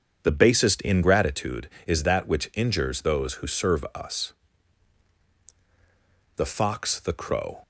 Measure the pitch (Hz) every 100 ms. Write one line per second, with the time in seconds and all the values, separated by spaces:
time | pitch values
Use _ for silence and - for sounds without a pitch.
0 | _ _ 82 73 113 123 110 - - 92
1 | 87 92 78 71 64 60 - - - 80
2 | 80 92 - 78 - 104 120 87 65 65
3 | 80 73 67 - 76 - 95 80 - -
4 | - - - _ _ _ _ _ _ _
5 | _ _ _ _ - _ _ _ _ _
6 | _ _ _ - 76 - 104 104 - -
7 | - - - 60 - -